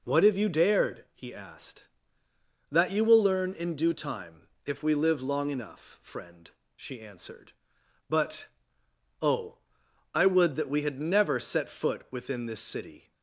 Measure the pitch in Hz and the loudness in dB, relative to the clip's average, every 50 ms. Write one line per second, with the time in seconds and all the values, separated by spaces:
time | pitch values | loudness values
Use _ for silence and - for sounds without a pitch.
0 | _ 117 135 160 185 214 185 190 208 202 143 156 170 202 208 196 151 113 92 - | _ 2 2 6 6 6 4 4 -2 0 2 2 2 4 4 2 0 0 -2 -10
1 | - _ _ _ - 123 98 101 98 90 80 82 - - - - - _ _ _ | -20 _ _ _ -14 -12 -12 -12 -14 -14 -12 -12 -12 -12 -14 -16 -20 _ _ _
2 | _ _ _ _ _ _ _ _ _ _ _ _ _ _ 139 160 180 180 196 208 | _ _ _ _ _ _ _ _ _ _ _ _ _ _ 0 0 0 2 0 0
3 | 220 220 226 226 202 190 190 185 185 185 190 - 170 175 165 135 160 170 165 - | 6 6 6 6 6 4 0 0 -2 -4 -4 -4 -4 -4 -2 0 0 0 0 -2
4 | - 147 123 101 90 85 82 80 - _ _ _ _ - 139 - - 156 151 147 | -6 -6 -8 -8 -10 -14 -18 -20 -20 _ _ _ _ -8 -8 -2 0 0 0 2
5 | 156 160 160 131 131 131 143 143 143 143 143 131 110 90 - - - - - _ | 2 2 0 0 -2 -2 -2 -2 -2 -2 -4 -6 -8 -10 -14 -20 -20 -20 -20 _
6 | _ - - 120 92 87 87 85 82 - _ _ _ _ _ - - - 135 113 | _ -12 -10 -10 -10 -10 -18 -20 -20 -20 _ _ _ _ _ -16 -12 -12 -12 -12
7 | 110 104 98 92 - - - - - - _ _ _ _ _ _ _ _ _ _ | -12 -14 -12 -10 -10 -10 -12 -14 -18 -20 _ _ _ _ _ _ _ _ _ _
8 | _ _ 156 156 147 - - - - - _ _ _ _ _ _ _ _ _ _ | _ _ 2 2 2 0 -4 -12 -12 -16 _ _ _ _ _ _ _ _ _ _
9 | _ _ _ _ 156 151 135 104 92 87 - _ _ _ _ _ _ _ _ _ | _ _ _ _ 2 2 2 2 -2 -10 -14 _ _ _ _ _ _ _ _ _
10 | _ _ - 151 180 190 185 185 175 165 139 143 151 135 143 147 143 147 135 131 | _ _ 0 2 4 6 6 6 4 4 2 -2 -4 -2 -2 -2 -2 -2 -4 -4
11 | 151 165 185 208 202 156 139 120 - - - 160 143 - - - - 147 113 101 | -4 0 2 2 2 2 0 0 0 0 0 -2 -2 -4 -8 -2 -2 -2 -2 -2
12 | - _ - 123 - - 131 123 120 117 113 - - - - 123 95 85 78 - | -8 _ -10 -8 -6 -6 -6 -4 -4 -4 0 0 0 2 0 -2 -6 -10 -18 -20
13 | _ _ _ _ | _ _ _ _